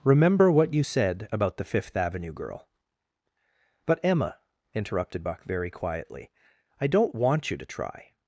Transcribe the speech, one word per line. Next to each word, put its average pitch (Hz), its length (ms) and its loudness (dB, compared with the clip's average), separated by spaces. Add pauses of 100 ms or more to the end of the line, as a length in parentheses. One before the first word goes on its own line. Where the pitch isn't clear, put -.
Remember 180 480 6
what 156 220 4
you 147 100 2
said 101 500 -2
about 104 260 -2
the - 80 -8
Fifth - 320 -4
Avenue 87 360 -4
girl?" 64 360 -12 (1160)
"But, 160 180 0
Emma," 160 340 0 (380)
interrupted 90 500 -4
Buck 87 220 -6
very 90 260 -4
quietly, - 640 -8 (480)
"I 139 80 -2
don't 208 260 2
want 127 360 0
you 78 80 -4
to 65 80 -12
try." - 480 -10 (140)